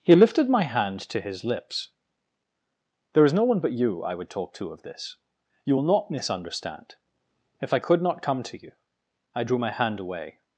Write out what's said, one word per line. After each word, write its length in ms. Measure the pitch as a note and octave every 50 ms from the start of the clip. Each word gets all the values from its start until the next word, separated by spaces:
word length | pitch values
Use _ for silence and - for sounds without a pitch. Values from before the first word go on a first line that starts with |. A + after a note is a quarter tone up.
| _
He 120 | - E3+
lifted 340 | E3+ A3 A3+ - - C#4+ B3
my 140 | C4 A3 -
hand 360 | C3 A2+ B2 G#2 G2 F#2+ F#2+ - -
to 120 | - G#2+
his 220 | F#2+ G#2 F#2+ F#2 -
lips. 460 | A#2 A#2 F2+ - _ - - - _ _ _ _ _ _ _ _ _ _ _ _ _ _ _ _ _ _ _ _ _ _ _ _ _ _
"There 120 | D#3 D3+
is 80 | C#3+ D3
no 100 | G3 A3+
one 160 | B3+ A#3 F#3
but 120 | C#3+ B2
you 320 | B2 A#2 B2 A#2 F#2+ E2 E2+
I 120 | F2+ F2+
would 140 | F2 F2+ _
talk 240 | - G2+ F#2 - -
to 160 | - G2+ E2
of 100 | D#2 D2
this. 360 | - - - - - - - _ _ _ _ _ _ _ _ _ _
You 120 | C#3
will 100 | C3+ C3+
not 260 | C#3 D#3+ G3 - - -
misunderstand. 840 | B2 C3 - - G#2 F2+ E2+ E2 - - - E2 D2+ D2 - - - _ _ _ _ _ _ _ _ _ _ _ _ _
If 120 | - -
I 60 | - B2+
could 220 | - - F3 E3+
not 220 | F3 F3+ D3 -
come 200 | - - C3+ C3
to 140 | A2+ - -
you" 160 | - - - _ _ _ _ _ _ _ _ _ _ _ _ _
I 80 | B2
drew 160 | A#2+ A#2 B2+ A#2+
my 120 | A#2+ A2
hand 280 | G#2 - B2 A2+ G#2+ G2
away. 400 | F#2+ F2+ F2+ E2+ D#2 D#2 _ _ _ _ _